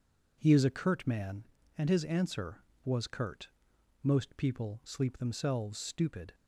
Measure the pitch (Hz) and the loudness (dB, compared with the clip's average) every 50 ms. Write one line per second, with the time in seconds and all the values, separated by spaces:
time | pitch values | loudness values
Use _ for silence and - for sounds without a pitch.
0 | _ _ _ _ _ _ _ _ - 156 151 143 131 135 - - - 185 180 - | _ _ _ _ _ _ _ _ 6 8 8 8 6 4 0 0 0 0 0 0
1 | - 127 117 107 98 95 98 101 - - _ _ _ _ _ - 151 143 185 180 | 0 -2 -2 -2 -4 -6 -8 -10 -12 -16 _ _ _ _ _ -4 2 2 2 2
2 | 151 151 165 175 185 - - - 95 82 110 - - _ _ _ _ 127 127 120 | 2 0 0 0 0 0 -2 -6 -6 -6 -8 -14 -20 _ _ _ _ -2 0 0
3 | 117 - - - 123 95 73 _ - - _ _ _ _ _ _ _ _ _ _ | -2 -6 -6 -6 -6 -6 -6 _ -18 -20 _ _ _ _ _ _ _ _ _ _
4 | - 135 139 135 - - - - - 135 123 - 113 104 104 113 _ - - - | 2 2 2 2 2 -2 -8 -2 -2 -2 -2 -2 -6 -6 -8 -10 _ -14 -2 -2
5 | 135 127 - - 127 120 113 - - 143 131 120 107 104 104 - - - - - | -2 -2 -2 -4 -4 -4 -4 -2 -2 -2 -2 -2 -4 -6 -8 -10 -10 -10 -2 -2
6 | 170 143 - 92 82 - - _ _ | -2 -2 -2 -10 -14 -14 -16 _ _